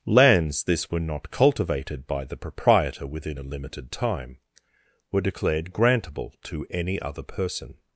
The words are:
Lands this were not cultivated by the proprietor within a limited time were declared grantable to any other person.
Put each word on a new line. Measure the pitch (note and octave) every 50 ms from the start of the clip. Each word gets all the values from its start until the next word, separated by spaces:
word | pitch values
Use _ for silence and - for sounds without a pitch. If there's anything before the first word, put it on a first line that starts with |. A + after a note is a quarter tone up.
| _
Lands | A2 G#2+ A#2+ C3+ C3+ A2 F2 D#2+ D2+ D2 - -
this | - F2 - - -
were | E2+ E2+
not | E2 D#2+ D#2 D2 - -
cultivated | - - B2 D3 C#3 - F#2+ E2+ D#2 C2+ C2+ - D2+ C2+ C2
by | - C#2+ C#2 C#2
the | C2+ C#2+
proprietor | - - D#2+ - - - B2+ A2+ G2 D2+ C#2 - - C#2+
within | C#2 D2 D#2 - D#2+ C#2+
a | C2+
limited | C2+ C2+ C#2+ C#2 C#2 C#2 - - B1+ C2
time | - - B2 A#2 G2 C#2+ B1+ B1 B1+ _ _ _ _ _ _ _ _ _ _ _ _ _ _ _
were | - G2
declared | F#2 G2 - - G#2 E2+ D#2 D#2 E2+ F2+ -
grantable | - A2+ B2 B2+ A#2 - - D2 C2+ A#1+ A#1 _ _ -
to | - E2+ D2+ - -
any | - F2 E2+ F2+ F#2+ -
other | - C#2+ C#2+ - C#2
person. | - - - F#2+ F2+ - - - A#1 - _ _ _ _